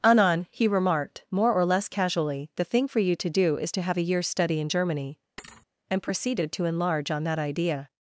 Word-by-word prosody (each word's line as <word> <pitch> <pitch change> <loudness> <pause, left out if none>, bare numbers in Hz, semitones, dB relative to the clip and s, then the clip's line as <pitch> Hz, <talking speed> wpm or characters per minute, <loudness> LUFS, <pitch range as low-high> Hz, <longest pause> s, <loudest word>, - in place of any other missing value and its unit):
Anon 190 -7 +6
he 230 - +1
remarked, 185 -7 0
more 220 +5 +3
or 180 -4 +3
less 185 +3 +2
casually, 155 -6 -2
"The 175 - 0
thing 240 +9 +1
for 235 - -1
you 180 -4 +2
to 175 - -3
do 165 -3 +2
is - - -4
to 190 - -2
have 180 0 -2
a - - +2
year's 180 0 0
study 165 -3 0
in 150 0 -3
Germany," 150 -4 -2 0.7
and 190 0 -1
proceeded 190 -7 -2
to 180 - -2
enlarge 165 -3 -1
on 150 0 -2
that 160 -1 -2
idea. 145 -2 -2
175 Hz, 210 wpm, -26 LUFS, 155-190 Hz, 0.7 s, Anon